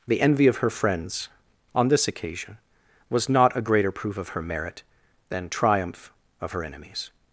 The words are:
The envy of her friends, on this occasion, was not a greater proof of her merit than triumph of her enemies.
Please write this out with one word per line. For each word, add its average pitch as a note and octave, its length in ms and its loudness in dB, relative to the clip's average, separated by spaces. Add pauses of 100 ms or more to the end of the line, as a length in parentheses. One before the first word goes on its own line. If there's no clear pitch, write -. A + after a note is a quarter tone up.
The A#2 140 0
envy C#3 260 4
of A#2+ 100 4
her A#2+ 120 0
friends, F#2 600 -4 (440)
on B2 140 4
this C#3+ 200 4
occasion, F2 500 -8 (520)
was A#2 200 0
not B2+ 260 4
a B2 60 -2
greater G#2+ 300 2
proof G2+ 260 -6
of F#2 120 -8
her F2 120 -6
merit E2 420 -8 (460)
than F#2 200 -6
triumph G2 640 0 (300)
of F2+ 120 -6
her F2+ 100 -4
enemies. - 460 -12 (240)